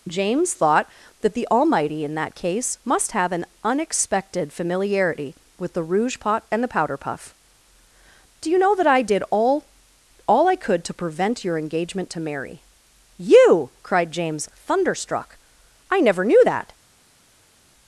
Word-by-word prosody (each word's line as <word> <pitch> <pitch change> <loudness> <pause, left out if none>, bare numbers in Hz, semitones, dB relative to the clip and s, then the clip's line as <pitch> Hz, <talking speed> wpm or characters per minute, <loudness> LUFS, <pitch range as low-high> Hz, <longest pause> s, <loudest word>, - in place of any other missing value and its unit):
James 220 - 0
thought - - +3 0.3
that 215 -3 0
the 240 - -4
Almighty 160 - +2
in 150 +1 -6
that 155 -1 -5
case 195 +8 -3
must 300 +10 0
have 180 0 -1
an 175 -1 -4 0.2
unexpected 200 - -1
familiarity 180 -5 -2 0.2
with 175 -2 -8
the 175 - -3
rouge 205 +9 -1
pot 215 +1 -2
and 215 +3 0
the - - -1
powder 155 - -2
puff. - - -10 1.0
"Do 320 - -6
you 365 - +3
know 380 +2 +5
that 355 -5 +1
I 260 -2 +5
did 205 -4 0
all 265 +8 +1 0.6
all 315 +4 +5
I 370 - +4
could 180 - -2
to 195 - -6
prevent 185 +8 -4
your 170 -4 -3
engagement 170 +4 -6
to 170 - -8
Mary?" 145 -5 -9 0.5
"You!" 465 -1 +7
cried 175 -3 0
James, 155 -2 -5
thunderstruck. 355 +5 -3 0.5
"I 375 - +3
never 195 - +3
knew 470 - +8
that." - - -2
195 Hz, 150 wpm, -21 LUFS, 170-255 Hz, 1.0 s, knew